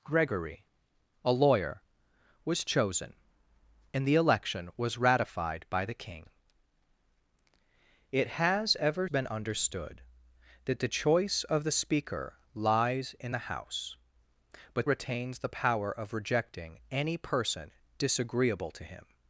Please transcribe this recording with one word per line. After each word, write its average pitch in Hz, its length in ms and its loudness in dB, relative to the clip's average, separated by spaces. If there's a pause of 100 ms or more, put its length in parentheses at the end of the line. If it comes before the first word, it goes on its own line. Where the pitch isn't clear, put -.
Gregory, 117 600 0 (580)
a 123 80 4
lawyer, 123 520 4 (600)
was 165 220 -2
chosen; 101 500 0 (800)
and 135 140 0
the 143 80 6
election 110 600 2
was 117 220 -2
ratified 117 720 2
by 92 160 0
the 113 80 -8
king. 82 340 -14 (1800)
It 131 160 2
has 196 500 0
ever 156 300 0
been 139 200 0
understood, 107 720 -4 (640)
that 127 140 0
the 123 100 0
choice 175 560 2
of 151 200 0
the 156 60 0
speaker - 680 -2 (160)
lies 113 640 2
in 123 160 -6
the 120 140 -6
house; - 500 -8 (760)
but 117 140 -2
retains 127 540 -4
the 131 80 -4
power 110 420 0
of 110 240 -6
rejecting 104 640 -4 (140)
any 156 260 -2
person - 540 -2 (260)
disagreeable 120 720 0
to - 140 -14
him. - 220 -14 (240)